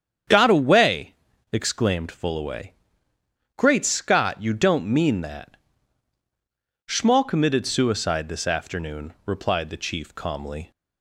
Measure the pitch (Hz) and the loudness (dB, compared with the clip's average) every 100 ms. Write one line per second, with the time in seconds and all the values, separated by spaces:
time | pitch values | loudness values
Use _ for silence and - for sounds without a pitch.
0 | _ _ _ 208 240 175 127 202 185 80 | _ _ _ 4 6 4 6 6 6 0
1 | - _ _ _ _ 113 - - 110 87 | -8 _ _ _ _ -4 -4 0 0 0
2 | 82 - 87 80 73 58 - _ _ _ | -4 -6 -4 -4 -6 -8 -12 _ _ _
3 | _ _ _ _ _ - 262 254 - - | _ _ _ _ _ 0 2 2 -2 -6
4 | - 180 101 - 107 107 190 156 92 131 | 0 0 2 -4 -4 0 2 2 0 0
5 | 165 101 78 73 - _ _ _ _ _ | 2 0 -6 -12 -16 _ _ _ _ _
6 | _ _ _ _ _ _ _ _ - - | _ _ _ _ _ _ _ _ -8 0
7 | 226 254 262 160 151 135 - - 123 101 | 4 4 2 0 2 0 -2 0 0 0
8 | - 80 78 82 - 80 - 90 78 76 | -2 -4 -4 -6 -2 -4 -4 -8 -8 -10
9 | 76 - - 95 - 87 80 82 - 85 | -12 -12 -8 -4 -2 -2 -4 -10 -8 -8
10 | 76 - 85 73 71 73 85 _ _ _ | -10 -10 -8 -8 -8 -10 -12 _ _ _